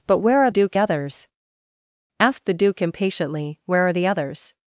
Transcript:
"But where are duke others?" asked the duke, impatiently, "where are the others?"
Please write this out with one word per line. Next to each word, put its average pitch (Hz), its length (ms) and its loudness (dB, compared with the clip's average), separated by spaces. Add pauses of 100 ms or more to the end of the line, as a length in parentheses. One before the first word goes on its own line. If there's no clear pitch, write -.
"But 190 120 2
where 240 200 4
are 262 120 4
duke 202 300 2
others?" 156 500 -2 (920)
asked 247 260 0
the 196 80 0
duke, 196 300 2
impatiently, 156 800 -4
"where 180 220 2
are 180 60 0
the 175 140 0
others?" 156 460 -4 (200)